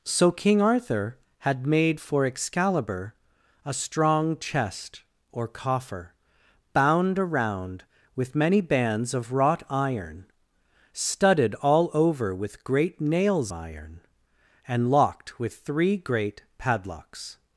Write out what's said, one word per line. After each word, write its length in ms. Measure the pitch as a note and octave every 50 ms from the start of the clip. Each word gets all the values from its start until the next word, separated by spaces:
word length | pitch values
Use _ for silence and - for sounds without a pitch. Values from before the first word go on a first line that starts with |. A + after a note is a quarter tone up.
| _
So 280 | - - - F3+ F3
King 300 | F3 - - G3+ G#3 G#3
Arthur 560 | G3+ A3 A#3+ B3 A#3+ - B2 G#2 G2+ A2+ B2 _ _ _ _ _
had 260 | - C#3 C#3 B2+ B2+
made 340 | C#3+ D#3 D#3 D#3+ D#3+ D#3+ D3+
for 260 | - - D3+ C#3+ C3+
Excalibur 880 | C3 B2 - - - - F3 F3+ G3 F#3 D#3 A2+ G#2 G2 F2+ F#2+ A2 _ _ _ _ _ _ _ _ _ _ _
a 80 | D3 C3
strong 640 | - - - - D#3+ D#3 D#3 D#3 D#3 D#3 D#3+ D#3+
chest 680 | D#3 - - - C#3+ A#2 F#2 - - - - - - _ _ _ _ _ _
or 160 | - A#2+ A#2
coffer, 680 | A2 _ - - C3 C3 B2+ B2+ - G2+ F2+ F2 F2 _ _ _ _ _ _ _ _ _ _ _ _ _
bound 460 | C#3+ C3+ D3 D#3+ F3 F#3 F#3+ F#3+ F#3+
around 640 | F#3+ F3 D#3+ C3+ A2+ G#2+ G2+ F#2+ F#2 F#2 F#2 F#2 - _ _ _ _ _ _
with 200 | B2+ B2+ B2+ -
many 260 | D3+ D3+ E3 F#3+ G#3
bands 520 | F3+ D#3 D3+ B2+ B2 A2+ G#2+ G#2+ A#2+ A#2+ -
of 180 | B2+ A#2 A2+
wrought 320 | B2+ C3+ C3+ D3 E3+ - - -
iron, 560 | C#3 C3+ C#3 C3+ B2+ G#2+ F2+ D#2+ D#2 F#2 F#2 _ _ _ _ _ _ _ _ _ _ _ _ _
studded 640 | _ - - - - _ G3 F#3+ F#3+ D#3 B2 G#2 G2+
all 340 | - - C#3+ D3 D#3+ F3 E3 -
over 400 | D3+ D#3+ E3+ D#3+ C3 A#2 F#2+ F#2
with 280 | F2+ G#2 G2+ - - _
great 360 | - C3 C#3 D#3+ F#3 - _
nails 540 | D3+ D3 D#3+ F3 G3 G#3 G3 E3+ B2 G2+
iron, 500 | F2 E2 E2 E2 D#2 D2+ D#2 D#2 E2 E2 _ _ _ _ _ _ _ _ _ _ _ _ _
and 220 | - B2 A#2+ A#2+ B2
locked 500 | C3+ D3 C3 F#2+ - _ - - - -
with 180 | A#2+ G#2+ -
three 400 | - _ - C#3+ D3+ E3+ F#3+ G#3
great 460 | G3 - - B2 A2 G#2 G#2 - - _ _ _
padlocks. 800 | - - C3 A#2 G#2+ F#2 F#2+ E2 D#2 - _ - - - - - _ _ _ _